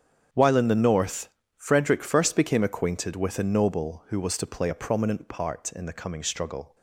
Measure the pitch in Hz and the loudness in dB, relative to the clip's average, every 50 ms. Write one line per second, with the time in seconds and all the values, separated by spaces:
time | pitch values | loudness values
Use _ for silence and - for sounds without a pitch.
0 | _ _ _ _ _ _ _ - 135 139 135 127 120 117 110 110 117 120 110 95 | _ _ _ _ _ _ _ 4 4 6 6 4 4 4 2 4 4 4 4 4
1 | 92 92 - - - _ _ _ _ _ _ _ - - 147 143 143 - 135 - | 2 0 -4 -10 -12 _ _ _ _ _ _ _ 0 2 2 2 4 2 0 0
2 | - - - 151 170 - - - 147 - 139 113 104 101 - - 92 87 87 - | 0 0 2 2 2 2 0 0 0 2 2 0 0 0 -2 -2 -2 -2 -2 -4
3 | - 95 82 92 92 92 - - 101 98 101 107 104 101 90 87 78 78 82 - | -6 -8 -4 -4 -4 -4 -2 -4 -2 0 2 2 2 2 0 -2 -6 -6 -8 -12
4 | _ _ 110 98 90 90 - - - - - - 90 87 - - - - 113 107 | _ _ -6 -4 -2 -4 -4 -4 -6 -8 -4 -4 -4 -4 -4 -6 -4 -2 -2 0
5 | 110 107 107 - - _ - - 85 82 65 - _ - - - 90 82 80 - | 0 -2 -2 -4 -6 _ -8 -6 -6 -6 -6 -8 _ -14 -12 -10 -10 -10 -10 -10
6 | - 92 85 78 73 - - - 85 76 73 67 71 - _ _ | -10 -10 -10 -6 -8 -8 -6 -6 -6 -6 -6 -12 -12 -14 _ _